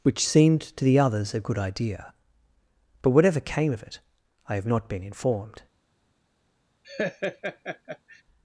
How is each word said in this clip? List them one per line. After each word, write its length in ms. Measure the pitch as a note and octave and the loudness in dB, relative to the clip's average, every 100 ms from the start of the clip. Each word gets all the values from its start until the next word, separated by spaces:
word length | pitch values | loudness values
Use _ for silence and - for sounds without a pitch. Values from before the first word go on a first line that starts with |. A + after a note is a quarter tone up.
Which 240 | C#3 - - | 0 0 2
seemed 340 | D#3 D#3 D#3 | 6 6 4
to 220 | - - | -2 -2
the 140 | C3 C3+ | 2 4
others 380 | C3+ G#2+ G2+ | 2 0 -4
a 40 | A2+ | -6
good 200 | G#2 A#2+ | -4 -4
idea, 560 | F#2+ G2 A#2 F2+ - _ _ _ _ _ _ _ _ _ | -6 -6 -8 -8 -16 _ _ _ _ _ _ _ _ _
but 80 | C3 | 4
whatever 280 | C3 F#3+ D#3 | 6 4 0
came 320 | - - D3+ | -6 -4 -4
of 120 | A#2 | -4
it 160 | - - _ _ _ _ - | -10 -20 _ _ _ _ -8
I 80 | |
have 100 | G#2 | -6
not 240 | G#2 A#2 - | -2 -4 -4
been 140 | G2 | -12
informed. 580 | G2 G2 C3 G#2+ G#2 - _ _ _ _ _ _ _ _ _ _ _ _ - - G3 - G3 - G3+ - G3 - - - _ - _ _ | -12 -4 -4 -4 -8 -20 _ _ _ _ _ _ _ _ _ _ _ _ -18 -8 -8 -6 -10 -8 -12 -12 -14 -14 -16 -18 _ -20 _ _